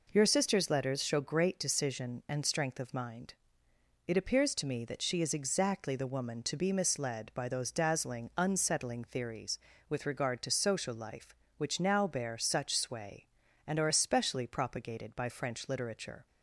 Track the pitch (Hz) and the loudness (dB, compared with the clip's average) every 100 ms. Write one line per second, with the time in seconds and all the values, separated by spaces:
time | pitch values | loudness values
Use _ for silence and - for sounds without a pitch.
0 | _ 202 208 294 - 208 170 143 131 135 | _ 6 8 6 4 2 4 2 2 -2
1 | - 147 135 156 175 - 147 - 143 127 | 2 0 2 2 2 2 0 2 0 -2
2 | 123 120 - 147 139 - 135 - 123 135 | -6 -6 -4 -2 0 0 -2 -4 -6 -4
3 | 120 117 - - _ _ _ _ _ _ | -6 -10 -16 -20 _ _ _ _ _ _
4 | - 175 - 262 285 - 139 120 117 - | 0 0 4 4 4 0 -2 -4 -4 -4
5 | - 175 160 156 131 - 196 190 - 131 | -2 0 0 0 0 2 2 0 -2 -2
6 | 131 135 120 117 - 135 190 190 175 - | -2 -2 -4 -6 -6 -2 0 2 2 0
7 | 135 113 110 - 123 127 123 - 160 160 | -2 -4 -6 -6 -2 -2 -2 0 2 2
8 | 131 120 117 - 185 190 - 160 123 120 | -2 -6 -4 0 2 2 2 0 -2 -6
9 | 117 131 120 110 101 - - - _ 147 | -4 -4 -4 -6 -6 -8 -8 -20 _ -4
10 | 147 139 135 123 - - 202 190 - 113 | -2 0 0 0 -2 2 2 2 -2 -6
11 | 110 - - - _ _ 147 - 180 202 | -10 -12 -16 -20 _ _ -4 0 2 4
12 | 196 131 117 113 - 156 135 - - 117 | 2 0 -4 -2 0 0 0 -2 -2 -8
13 | 101 - _ _ _ _ - 156 156 156 | -10 -16 _ _ _ _ -4 0 2 2
14 | - 254 - 131 120 - 127 127 117 113 | 4 2 2 -2 -4 -2 -4 -4 -8 -8
15 | 110 - 120 - 131 117 - 131 120 107 | -8 -6 -6 -4 -6 -6 -6 -4 -4 -8
16 | - - - _ | -12 -12 -18 _